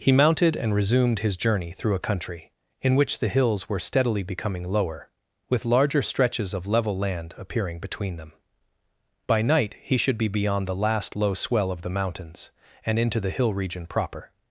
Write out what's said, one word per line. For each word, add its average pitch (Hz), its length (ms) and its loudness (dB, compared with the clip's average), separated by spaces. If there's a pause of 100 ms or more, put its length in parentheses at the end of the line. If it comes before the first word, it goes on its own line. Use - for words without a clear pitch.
He 139 100 6
mounted 156 440 4
and 110 180 0
resumed 113 460 2
his 101 180 0
journey 95 360 0
through 107 200 -2
a - 160 -2
country 87 420 -6 (300)
in 131 140 2
which 139 240 0
the 120 80 0
hills 113 420 0
were 101 80 0
steadily 113 460 2
becoming 90 440 -4
lower, 90 440 -2 (360)
with 123 160 -2
larger 135 380 2
stretches 110 540 0
of 90 100 -6
level 107 320 0
land 90 400 -4
appearing 95 400 -4
between 92 400 -6
them. 78 160 -14 (920)
By 113 160 4
night 120 360 2
he - 180 0
should 120 200 0
be 110 100 0
beyond 101 380 0
the 92 100 -2
last 107 400 0
low 104 200 0
swell 101 340 0
of 87 140 -6
the 92 60 -4
mountains 90 600 -6 (320)
and 110 140 0
into 117 220 0
the 98 100 0
hill 113 240 0
region 92 320 -4
proper. - 460 -4 (180)